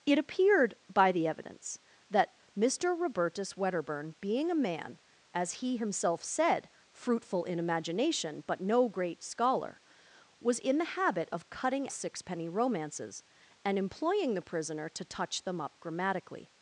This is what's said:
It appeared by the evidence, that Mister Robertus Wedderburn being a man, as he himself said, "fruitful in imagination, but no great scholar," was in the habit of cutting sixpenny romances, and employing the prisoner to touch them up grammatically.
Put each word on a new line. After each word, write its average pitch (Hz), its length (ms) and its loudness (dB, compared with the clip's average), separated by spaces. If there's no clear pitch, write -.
It 285 120 6
appeared 320 580 4
by 190 200 6
the 165 160 2
evidence, - 500 -8
that 196 240 4
Mister 262 400 2
Robertus 202 600 -2
Wedderburn 160 640 -4
being 247 300 0
a 349 60 0
man, 180 440 -2
as 175 280 -2
he 254 180 -2
himself 196 460 0
said, 294 460 0
"fruitful 226 520 -2
in 170 160 -2
imagination, 170 880 -2
but 170 120 -2
no 233 300 4
great 180 340 -4
scholar," - 560 0
was 240 160 2
in 269 220 2
the - 180 -2
habit 277 340 0
of - 200 -8
cutting 269 380 -2
sixpenny 170 600 -8
romances, 165 720 -2
and 196 140 2
employing 311 560 0
the 170 80 -2
prisoner 156 480 -6
to - 160 -12
touch - 380 -6
them 180 140 -4
up 143 220 -8
grammatically. 180 720 -4